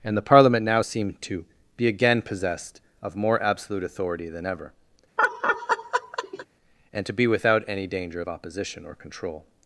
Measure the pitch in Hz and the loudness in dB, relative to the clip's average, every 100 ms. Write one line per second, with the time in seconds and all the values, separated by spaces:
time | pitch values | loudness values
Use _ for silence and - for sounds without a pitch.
0 | 110 104 - 139 135 117 110 113 - 117 | 0 -2 8 10 10 6 2 2 2 -2
1 | 101 87 - 92 80 _ _ - 117 101 | -4 -6 -8 -8 -10 _ _ -2 0 4
2 | 123 120 - 98 92 82 - - _ _ | 4 4 -2 -4 -4 -4 -10 -20 _ _
3 | 104 98 107 113 107 101 - 101 90 - | -10 -4 0 2 0 -2 -4 -6 -6 -4
4 | 92 85 82 82 90 87 76 _ _ _ | -4 -4 -8 -8 -6 -8 -10 _ _ _
5 | _ - 494 480 - 427 480 480 - - | _ -2 -2 0 -4 -4 -2 -4 -2 -6
6 | - - - - - _ _ _ _ 104 | -4 -12 -10 -14 -16 _ _ _ _ -6
7 | 92 104 120 107 117 110 107 98 95 95 | -4 2 2 4 4 2 0 -6 -4 -6
8 | 90 85 87 80 85 87 98 - 80 76 | -6 -8 -8 -10 -10 -8 -8 -8 -16 -16
9 | 78 - 92 78 - _ | -16 -10 -8 -10 -18 _